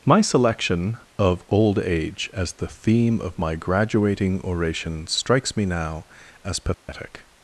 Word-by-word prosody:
My 215 - +7
selection 115 - +2 0.2
of' 90 -3 +2
Old 105 0 +4
Age" 85 -3 -2
as - - -4
the - - -7
theme 115 0 +2
of 90 -1 -8
my 80 0 -2
graduating 100 +1 +1
oration 80 -2 -4
strikes 120 +6 +1
me 105 - +1
now 80 -3 -4 0.4
as - - -3
pathetic. - - -9
95 Hz, 135 wpm, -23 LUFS, 85-110 Hz, 0.4 s, My